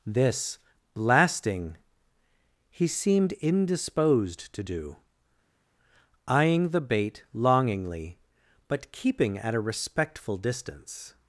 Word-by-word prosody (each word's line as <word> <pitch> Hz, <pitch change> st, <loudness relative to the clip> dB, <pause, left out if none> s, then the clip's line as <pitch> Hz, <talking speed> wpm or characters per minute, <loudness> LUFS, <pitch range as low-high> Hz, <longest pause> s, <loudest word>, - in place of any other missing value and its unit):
This, 125 Hz, +3 st, 0 dB, 0.4 s
blasting, 110 Hz, -, +3 dB, 0.9 s
he 175 Hz, -, 0 dB
seemed 195 Hz, +4 st, +2 dB
indisposed 155 Hz, -, +1 dB
to 105 Hz, -, -8 dB
do; 85 Hz, -7 st, -8 dB, 1.3 s
eyeing 165 Hz, +6 st, +4 dB
the 175 Hz, 0 st, +1 dB
bait 110 Hz, -6 st, -2 dB
longingly, 100 Hz, -9 st, +1 dB, 0.5 s
but 140 Hz, -1 st, -5 dB
keeping 245 Hz, -, -1 dB
at 115 Hz, +2 st, -3 dB
a 115 Hz, -, +1 dB
respectful 110 Hz, +1 st, -3 dB
distance. 120 Hz, -, -8 dB
125 Hz, 90 wpm, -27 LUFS, 105-160 Hz, 1.3 s, eyeing